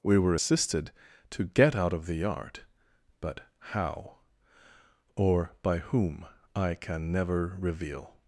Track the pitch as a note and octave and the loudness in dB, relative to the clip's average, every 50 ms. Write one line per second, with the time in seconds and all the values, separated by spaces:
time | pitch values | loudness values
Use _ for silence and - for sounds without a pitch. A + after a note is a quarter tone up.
0 | - G2+ G2+ G2 F2+ F2+ E2+ D#2 - - D#3+ D#3+ - - - D#2+ D2+ - _ - | 6 6 6 6 6 6 4 2 4 2 2 2 2 0 -2 -2 -2 -4 _ -20
1 | - - - - _ - - - G2 F2 - - C3 D3+ C3+ G#2 F2+ F2 F2 E2 | -20 -20 -20 -20 _ -14 -6 -6 -6 0 4 6 6 6 4 2 0 0 0 -2
2 | D#2+ F2 E2 D#2+ E2+ G#2+ E2 - G#1+ - - - - _ _ _ _ _ _ _ | -4 -4 -4 -2 -2 -2 -4 -4 -8 -12 -14 -18 -20 _ _ _ _ _ _ _
3 | _ _ _ _ - D#2+ D2 - - _ _ _ - - - G#2+ F2+ D2 - - | _ _ _ _ -8 -8 -8 -8 -18 _ _ _ -16 -6 -4 -2 -2 -2 -4 -8
4 | - - - _ _ _ _ _ _ _ _ - - - - - _ _ _ _ | -14 -16 -20 _ _ _ _ _ _ _ _ -20 -20 -20 -20 -20 _ _ _ _
5 | _ _ _ - G2+ F#2+ F2+ F2 F2 - - _ - G2 F2 E2+ - - - B2 | _ _ _ 0 2 4 4 2 0 -2 -8 _ -2 -2 0 0 -2 -2 0 0
6 | G2+ E2 D2 D2+ - - - _ _ _ _ G2+ F#2+ F2 E2+ - - - E2+ D#2+ | 0 0 -2 -6 -14 -18 -20 _ _ _ _ -2 -2 -2 -2 -4 -6 -8 -6 -4
7 | D#2+ E2 F2 F#2 F#2 F2 F2 F2 E2+ F2 F#2 F#2 F#2+ F2 E2 D#2+ F2 D2 C#2+ B1 | -4 -2 0 0 0 0 0 0 -2 -2 -4 -4 -4 -4 -2 -4 -6 -8 -8 -10
8 | B1+ - - _ _ | -12 -16 -20 _ _